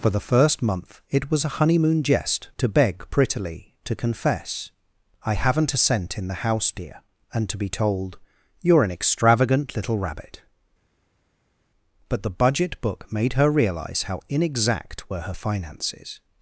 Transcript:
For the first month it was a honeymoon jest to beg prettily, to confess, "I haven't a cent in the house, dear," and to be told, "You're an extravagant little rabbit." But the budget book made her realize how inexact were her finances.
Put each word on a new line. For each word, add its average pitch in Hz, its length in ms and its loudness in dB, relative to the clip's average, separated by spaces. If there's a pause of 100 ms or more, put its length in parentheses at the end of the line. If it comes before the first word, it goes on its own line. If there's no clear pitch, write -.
For 113 80 2
the 101 180 -2
first 131 360 4
month 95 480 -4
it 139 180 -2
was 156 160 0
a 143 140 -6
honeymoon 160 420 4
jest - 560 -2
to 123 100 0
beg 101 440 2
prettily, 98 720 -2
to 113 120 -2
confess, - 760 -4 (520)
"I 110 120 -2
haven't 143 400 2
a 131 40 -2
cent 101 400 0
in 92 100 -4
the 92 120 -6
house, 110 320 0
dear," - 300 -12 (320)
and 110 160 -2
to 101 80 -6
be 98 100 -2
told, 95 500 -2 (440)
"You're 165 220 6
an 92 80 0
extravagant 117 840 2
little 113 220 -2
rabbit." - 440 -8 (1700)
But 117 140 -2
the 101 140 -4
budget 139 440 2
book - 320 -4
made 113 220 0
her 143 160 4
realize 98 540 0
how 92 160 -6 (100)
inexact 123 840 -2
were 90 120 -6
her 90 120 -8
finances. - 880 -6 (200)